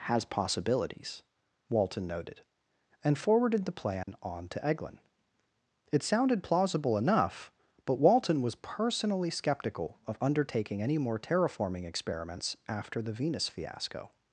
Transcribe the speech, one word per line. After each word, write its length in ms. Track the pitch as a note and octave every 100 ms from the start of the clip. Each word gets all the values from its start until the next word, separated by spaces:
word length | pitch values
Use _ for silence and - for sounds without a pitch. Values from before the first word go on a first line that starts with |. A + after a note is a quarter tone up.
Has 200 | - A#2+
possibilities, 960 | - - F#2+ - F#2 B2+ E2 - - - _ _ _ _ _
Walton 380 | A2+ F#2+ - F2+
noted, 340 | E2+ E2 - _ _ _ _ _ _
and 160 | C#3+ C#3+
forwarded 460 | - A3+ B3 A3
the 60 | F#3
plan 440 | - G#2+ F#2+ F#2 -
on 240 | F#2+ F2 F2+
to 120 | A#2+
Eglin. 360 | C3+ D#3 F#2 - _ _ _ _ _ _ _ _ _
It 100 | D3+
sounded 420 | - G#3+ C4 A3+
plausible 560 | - E3+ F#3+ D#3 C#3+ G#2
enough, 540 | C3 G#3 F2+ - - _ _ _
but 140 | - B2
Walton 420 | D3+ A#3+ - D#3
was 140 | B2
personally 720 | - - - A#3 - G#3 F#3+ F3
skeptical 720 | - - - A2+ - D#2+ - -
of 100 | A2
undertaking 600 | C3+ D3 C#3+ A#2 G#2 G2+
any 160 | A2+ D#3
more 220 | B2+ A2
terraforming 680 | - F3+ E3+ - G2 F#2
experiments 720 | E2+ - - E2 E2+ F2 - - -
after 320 | G#2 - A#2+
the 100 | A2
Venus 380 | G#2+ D3+ C#3+ -
fiasco. 600 | - D#2 - - - - _ _